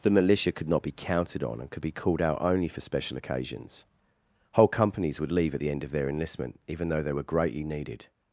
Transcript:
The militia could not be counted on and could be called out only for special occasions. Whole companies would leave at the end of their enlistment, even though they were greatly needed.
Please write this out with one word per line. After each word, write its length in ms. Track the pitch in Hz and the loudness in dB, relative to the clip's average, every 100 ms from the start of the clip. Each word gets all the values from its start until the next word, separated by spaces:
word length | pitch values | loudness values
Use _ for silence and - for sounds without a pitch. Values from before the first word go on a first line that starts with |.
The 80 | 107 | 6
militia 420 | 101 92 101 92 | 6 6 4 2
could 160 | - 78 | -2 0
not 140 | 80 | 0
be 100 | 76 | 0
counted 520 | - - 87 87 76 | -8 -2 0 0 -4
on 160 | 64 57 | -6 -6
and 100 | 67 | -8
could 140 | - | -6
be 80 | 80 | -6
called 300 | - 95 82 | 0 0 2
out 200 | 82 76 | 2 2
only 260 | 90 92 85 | 2 2 0
for 140 | - | -4
special 360 | - 71 - 65 | -4 -4 -4 -8
occasions. 680 | - 64 64 60 - - - _ _ _ _ _ _ | -6 -4 -4 -10 -12 -18 -20 _ _ _ _ _ _
Whole 140 | - 107 | 6 6
companies 520 | - 107 104 82 71 | 6 2 2 -2 -2
would 120 | 73 | 0
leave 220 | 87 80 | 2 2
at 80 | 69 | 0
the 100 | 73 | -2
end 140 | 71 | -4
of 80 | 67 | -4
their 180 | 73 69 | -2 -2
enlistment, 500 | 73 80 - 62 - - | -2 -4 -6 -8 -10 -12
even 220 | 80 85 | -6 -2
though 140 | 78 | -2
they 100 | 73 | -2
were 100 | 71 | -4
greatly 400 | 69 80 82 65 | -2 0 0 -2
needed. 440 | 76 76 73 57 - _ _ | -6 -6 -8 -12 -16 _ _